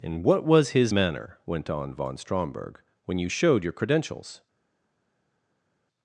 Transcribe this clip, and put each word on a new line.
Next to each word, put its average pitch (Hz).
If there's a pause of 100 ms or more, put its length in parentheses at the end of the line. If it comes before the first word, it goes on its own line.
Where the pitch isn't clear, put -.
"And 82
what 151
was 156
his 120
manner," 85
went 82
on 69
von 67
Stromberg, 71 (260)
"when 92
you 87
showed 127
your 85
credentials?" - (1600)